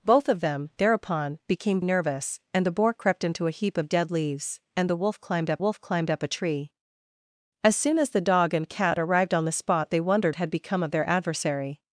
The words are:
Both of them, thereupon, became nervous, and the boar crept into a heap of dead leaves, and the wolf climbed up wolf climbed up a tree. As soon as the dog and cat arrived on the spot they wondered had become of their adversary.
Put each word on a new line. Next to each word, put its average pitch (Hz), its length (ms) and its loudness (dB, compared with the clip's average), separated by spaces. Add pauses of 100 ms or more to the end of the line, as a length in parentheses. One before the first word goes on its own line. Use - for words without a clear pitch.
Both 247 240 4
of 196 140 0
them, 147 360 -4
thereupon, 170 680 0
became 190 360 0
nervous, 160 580 -2 (120)
and 185 140 2
the 180 40 2
boar 214 220 0
crept - 300 -2
into 170 240 -2
a 160 100 -4
heap 202 200 -2
of 151 120 -2
dead 170 220 0
leaves, 151 500 -4 (140)
and 180 140 0
the 175 80 0
wolf 202 240 -4
climbed 170 280 -2
up 160 140 -2
wolf 208 240 -2
climbed 170 280 -2
up - 140 -2
a 147 60 -4
tree. 151 420 -4 (920)
As 214 120 4
soon 311 220 2
as 294 120 2
the 202 100 2
dog 175 340 2
and 160 140 -2
cat 170 300 0
arrived 180 360 2
on 165 100 2
the 160 80 -2
spot 160 380 -2
they 165 100 2
wondered 185 360 2
had 170 160 -4
become 180 320 -2
of 156 80 -2
their 156 180 0
adversary. 147 720 -2 (200)